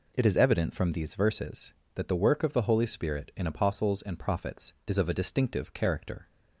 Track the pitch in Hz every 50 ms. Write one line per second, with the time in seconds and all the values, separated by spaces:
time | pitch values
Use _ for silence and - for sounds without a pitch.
0 | _ _ - - 113 110 90 87 117 135 120 85 82 - - - 92 87 78 87
1 | 80 78 - - 101 110 107 - - 78 - - - - _ _ _ _ _ -
2 | - - 92 85 95 120 147 - - 143 - - 104 104 113 110 117 107 - -
3 | - 78 73 71 71 - _ - 90 82 - - 101 101 - - 110 104 101 98
4 | - 101 90 - - - 92 85 - 76 - - - - _ _ _ - 95 95
5 | 87 85 85 - 90 - - 135 131 127 - - 71 - _ - 113 95 80 -
6 | - - - - - _ _ _ _ _ _ _